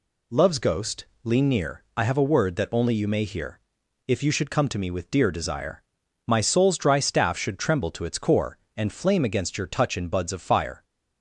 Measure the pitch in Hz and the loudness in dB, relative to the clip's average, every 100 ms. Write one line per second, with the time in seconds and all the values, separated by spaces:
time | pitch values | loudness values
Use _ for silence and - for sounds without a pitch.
0 | _ _ _ 120 185 139 113 85 107 - | _ _ _ 4 4 4 0 0 -4 -10
1 | - _ 113 120 139 120 76 - _ - | -14 _ 0 2 4 2 -2 -8 _ -2
2 | 113 131 139 151 95 90 98 117 120 110 | 0 2 4 4 2 0 -2 2 2 2
3 | 104 107 104 90 69 - _ _ _ _ | 0 -2 -2 -6 -8 -12 _ _ _ _
4 | - 123 143 135 143 - 143 107 92 90 | -4 0 0 -2 -2 0 0 -2 -4 -6
5 | - 139 110 82 82 71 69 - _ _ | -2 2 2 0 -6 -6 -8 -12 _ _
6 | _ _ - 113 107 180 190 165 147 143 | _ _ 0 0 2 2 2 2 2 2
7 | - 156 95 85 - 101 - 156 85 - | 0 0 0 -2 -6 -4 -2 0 -2 -4
8 | 85 - - 127 62 - _ - 104 - | -8 -4 2 2 0 -10 _ -6 -6 -2
9 | 180 196 123 101 87 - 90 - 120 - | 0 0 0 -2 -4 -6 -6 -2 -2 -2
10 | 87 95 87 87 - 107 71 65 _ _ | -2 -2 -2 -8 0 0 0 -10 _ _
11 | _ _ | _ _